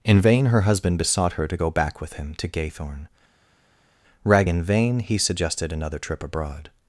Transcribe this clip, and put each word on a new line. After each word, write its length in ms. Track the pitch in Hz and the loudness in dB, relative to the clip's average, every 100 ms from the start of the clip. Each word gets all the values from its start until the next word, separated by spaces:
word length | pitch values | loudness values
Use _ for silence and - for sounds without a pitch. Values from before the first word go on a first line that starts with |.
In 160 | - 101 | 6 6
vain 280 | 107 123 135 | 6 4 4
her 140 | 117 | 4
husband 360 | 101 98 90 87 | 4 2 0 0
besought 360 | - - 87 | 0 0 0
her 140 | - 78 | -2 -4
to 100 | |
go 140 | 87 82 | -2 -2
back 300 | 80 76 - | 0 -2 -4
with 140 | 76 | -12
him 200 | - 76 | -10 -10
to 120 | 78 87 | -8 -8
Gaythorne; 600 | - 78 - 76 71 76 _ _ _ _ _ _ _ _ _ _ _ | -6 -8 -8 -12 -12 -16 _ _ _ _ _ _ _ _ _ _ _
rag 240 | 101 101 | 4 4
in 160 | 90 87 | 4 0
vain 360 | 85 104 120 123 | 0 2 2 -2
he 180 | 107 107 | -2 -2
suggested 540 | - 90 82 - 80 | -2 -2 -4 -4 -6
another 280 | 78 78 76 | -4 -6 -8
trip 240 | - 78 | -8 -8
abroad. 460 | 76 80 73 71 76 _ | -6 -6 -6 -10 -18 _